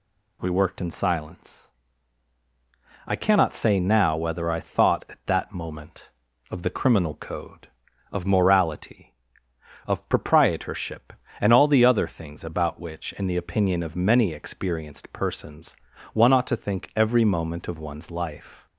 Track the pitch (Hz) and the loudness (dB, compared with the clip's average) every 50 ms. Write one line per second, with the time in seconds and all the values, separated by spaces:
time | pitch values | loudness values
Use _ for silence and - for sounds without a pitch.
0 | _ _ _ _ _ _ _ _ - 92 90 113 98 92 _ - 90 85 - - | _ _ _ _ _ _ _ _ -4 -2 2 2 2 0 _ -6 -6 -6 -4 -2
1 | 98 92 87 80 76 78 85 _ _ - - - - _ _ _ _ _ _ _ | -2 -2 -2 -2 -6 -10 -16 _ _ -20 -20 -20 -20 _ _ _ _ _ _ _
2 | _ _ _ _ _ _ _ _ _ _ _ _ _ _ _ _ _ _ - - | _ _ _ _ _ _ _ _ _ _ _ _ _ _ _ _ _ _ -20 -20
3 | - - 104 - - - 214 190 131 98 - - - 113 101 95 90 92 107 110 | -6 -6 -6 -2 2 2 4 4 4 2 2 0 2 2 2 4 4 4 4 4
4 | 95 82 78 80 82 82 82 87 82 85 82 85 - - - - 110 95 87 82 | 4 2 2 0 -2 -2 -2 -2 -2 -2 -2 -2 -4 -4 0 2 4 4 2 0
5 | - - - _ _ - 95 92 - - 101 87 82 82 76 76 76 78 _ - | -4 -16 -20 _ _ -2 -2 -2 -2 -4 -10 -8 -8 -6 -8 -10 -12 -14 _ -20
6 | - _ _ _ _ _ _ _ _ _ - 90 85 90 - - - 131 117 101 | -20 _ _ _ _ _ _ _ _ _ -10 -4 -4 -4 -4 0 2 2 4 4
7 | 87 80 76 _ - - 82 76 78 80 - - - _ _ _ _ _ _ _ | 2 0 -4 _ -10 -8 -8 -10 -10 -12 -18 -20 -20 _ _ _ _ _ _ _
8 | _ _ - 98 87 98 98 92 90 95 98 95 90 82 76 - - - - - | _ _ -6 -4 0 2 2 4 6 6 6 4 4 0 -4 -8 -12 -18 -18 -20
9 | - _ _ _ _ _ _ _ _ _ _ _ _ - - - _ - 98 - | -20 _ _ _ _ _ _ _ _ _ _ _ _ -20 -20 -18 _ -4 -4 -4
10 | _ _ - 117 - - 160 156 139 101 82 80 - - 80 - - - 76 - | _ _ 0 0 2 2 4 4 4 4 0 -2 -6 -8 -8 -6 -8 -10 -10 -12
11 | _ _ - _ _ _ - - 101 107 120 123 143 147 147 127 120 123 123 107 | _ _ -20 _ _ _ -8 -2 4 4 6 6 6 4 4 6 6 4 4 2
12 | 87 80 - - 82 73 73 71 82 80 78 90 87 82 - - 85 82 78 - | -2 -4 -6 -14 -14 -14 -12 -10 -10 -6 -2 -2 -2 -2 -2 -6 -10 -10 -10 -10
13 | - - - - 101 92 90 87 87 - - 113 104 95 90 85 85 82 80 90 | -12 -12 -6 -4 -2 -2 -2 -2 -4 -2 -2 0 0 2 0 -2 -4 -4 -4 -2
14 | 90 98 117 127 113 87 78 73 - - - _ - 92 85 80 78 76 69 - | 0 2 2 2 2 0 -2 -8 -10 -14 -10 _ -4 -4 -4 -4 -6 -10 -14 -16
15 | - - - - 98 92 - - - 78 73 76 80 - - _ _ _ _ - | -18 -18 -8 -4 -4 -4 -4 -6 -12 -14 -14 -16 -18 -20 -20 _ _ _ _ -20
16 | - - _ 107 113 127 135 127 127 - 131 - - 104 98 92 - - _ 107 | -20 -8 _ 4 4 4 4 2 2 -2 -6 -4 -2 -4 -4 -4 -6 -6 _ 0
17 | 110 110 120 120 113 107 95 82 82 82 82 85 - - 85 80 78 76 73 76 | 0 2 2 2 2 2 0 0 -2 -4 -6 -6 -6 -8 -8 -8 -8 -8 -8 -10
18 | 76 - 85 85 87 82 73 - - - - - _ _ _ | -10 -8 -6 -6 -6 -6 -8 -14 -18 -20 -20 -20 _ _ _